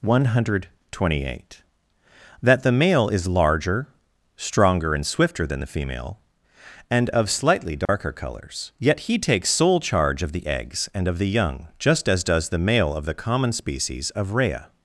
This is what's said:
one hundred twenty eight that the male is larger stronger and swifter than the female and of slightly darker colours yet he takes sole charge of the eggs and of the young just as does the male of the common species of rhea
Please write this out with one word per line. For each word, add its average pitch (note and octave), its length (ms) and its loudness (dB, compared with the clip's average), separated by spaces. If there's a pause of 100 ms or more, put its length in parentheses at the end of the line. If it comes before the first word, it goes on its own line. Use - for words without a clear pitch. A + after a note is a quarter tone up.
one B2 220 4
hundred A2 400 0 (260)
twenty D#2 320 0
eight - 380 -10 (800)
that B2+ 220 4
the B2+ 80 4
male C#3+ 380 4
is F#2 180 0
larger F2+ 640 2 (480)
stronger F2+ 560 2
and D2 120 0
swifter A#2 440 0
than C#2 160 -6
the C#2+ 120 -10
female C2 460 -6 (720)
and A#2+ 200 2
of A2 200 2
slightly C3+ 460 0
darker F2+ 340 -2
colours - 680 -12
yet - 300 0
he A#3 100 0
takes A2 320 0
sole F3 300 2
charge C#2+ 420 0
of D#2+ 120 -4
the F2 120 -8
eggs B1+ 480 -6
and F#2 140 -2
of F2 100 -2
the G2 120 0
young D#2 500 -2
just D3+ 300 2
as F#2 160 2
does E2 240 2
the F2 80 -2
male F2+ 360 2
of D2+ 120 -6
the D#2+ 80 -2
common A#2+ 400 -2
species - 560 -6
of G2+ 240 -6
rhea A2 340 -2 (160)